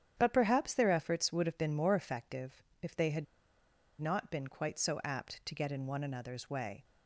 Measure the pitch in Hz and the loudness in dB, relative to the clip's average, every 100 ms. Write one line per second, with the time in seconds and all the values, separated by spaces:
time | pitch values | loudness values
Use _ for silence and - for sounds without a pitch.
0 | _ - 240 254 208 254 - - 220 170 | _ 0 4 6 6 4 2 2 4 4
1 | - 170 - 170 165 - 156 151 170 202 | 2 -2 0 0 0 0 0 2 4 2
2 | - 120 - 131 131 - _ _ 165 - | 0 -6 -6 -8 -8 -12 _ _ -8 0
3 | 160 151 147 _ _ _ _ _ _ - | 0 0 -6 _ _ _ _ _ _ -6
4 | 151 196 - 156 135 - 156 - - 147 | -2 -2 -2 -6 -6 -6 -6 -2 -2 -2
5 | 143 131 - - - 147 143 139 131 139 | -2 -4 -6 -12 -12 -4 -4 -2 -4 -4
6 | 143 127 123 123 - 139 110 101 _ _ | -4 -4 -6 -10 -6 -4 -4 -8 _ _